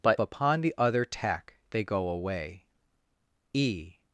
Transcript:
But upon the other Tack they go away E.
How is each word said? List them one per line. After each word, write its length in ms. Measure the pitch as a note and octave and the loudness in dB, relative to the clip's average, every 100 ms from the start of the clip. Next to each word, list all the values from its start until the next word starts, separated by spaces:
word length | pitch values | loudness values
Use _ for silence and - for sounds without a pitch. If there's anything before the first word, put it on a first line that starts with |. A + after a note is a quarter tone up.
But 160 | A2+ A2+ | 4 4
upon 400 | G#2 - C#3+ D#3+ | 0 0 0 2
the 120 | D#3+ - | 0 2
other 260 | A#2+ A#2+ | 2 2
Tack 520 | A#2+ - A2 F2 - _ _ | -2 -2 -2 -2 -8 _ _
they 160 | A2+ G#2 | -4 -2
go 240 | G2+ F2+ | -2 -2
away 560 | F2 F#2 F#2+ D#2 F#2 _ _ _ _ _ _ _ _ _ | -2 -4 -4 -6 -12 _ _ _ _ _ _ _ _ _
E. 420 | C#3 C#3 F#2 E2+ - _ | 0 0 -2 -8 -20 _